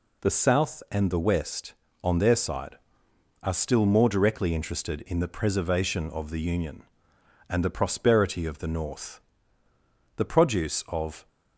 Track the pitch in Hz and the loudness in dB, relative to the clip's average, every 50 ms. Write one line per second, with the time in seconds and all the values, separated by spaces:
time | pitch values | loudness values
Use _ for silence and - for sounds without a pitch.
0 | _ _ _ _ - 98 - - - 139 123 139 156 - - - - _ - 101 | _ _ _ _ -2 0 0 2 2 2 4 4 2 0 -4 -18 -14 _ -2 0
1 | 101 90 90 85 82 104 98 80 73 - - - - - - _ _ _ _ _ | 0 2 0 0 2 2 2 0 0 -4 -10 -12 -12 -14 -20 _ _ _ _ _
2 | - 90 87 85 95 117 120 110 - - 73 65 67 - - - _ _ _ _ | -2 0 2 4 4 4 4 2 0 -4 -6 -6 -8 -10 -16 -20 _ _ _ _
3 | _ _ _ _ _ _ _ _ - 95 90 - - - 127 113 104 101 101 107 | _ _ _ _ _ _ _ _ -6 -4 -4 -4 -2 0 2 2 4 4 4 4
4 | 120 117 98 98 98 110 107 - 101 87 82 80 78 - - - - - 78 73 | 4 4 4 4 2 2 2 0 -2 0 0 -2 -4 -4 -8 -8 -6 -6 -8 -8
5 | - - 87 87 87 85 - - - 107 92 98 85 87 90 90 95 - - 95 | -6 -4 -2 -2 -2 -4 -4 -2 -2 0 0 0 0 0 0 0 0 -2 -2 -4
6 | 78 78 - 80 78 76 82 82 80 87 87 87 82 76 - - - _ _ _ | -6 -4 -6 -8 -8 -4 -4 -4 -2 0 0 -2 -2 -4 -8 -14 -20 _ _ _
7 | _ _ _ _ _ _ _ _ _ _ 87 90 85 90 - - 101 92 - - | _ _ _ _ _ _ _ _ _ _ -2 -2 -2 -2 0 -2 -2 -2 -2 0
8 | - 120 117 107 101 90 - 87 82 80 76 - - 80 80 80 78 71 67 - | 2 4 4 6 4 2 -2 -4 -4 -6 -6 -6 -6 -4 -4 -4 -4 -6 -8 -12
9 | - - - - _ _ _ _ _ _ _ _ _ _ _ _ _ _ _ _ | -14 -16 -16 -20 _ _ _ _ _ _ _ _ _ _ _ _ _ _ _ _
10 | _ _ _ - 110 - - 165 170 139 110 95 80 73 - - - - - 80 | _ _ _ -4 -4 2 4 4 4 6 4 -2 -2 -2 -4 -8 -8 -6 -4 -4
11 | 80 80 78 - _ _ _ _ _ _ _ | -4 -4 -8 -12 _ _ _ _ _ _ _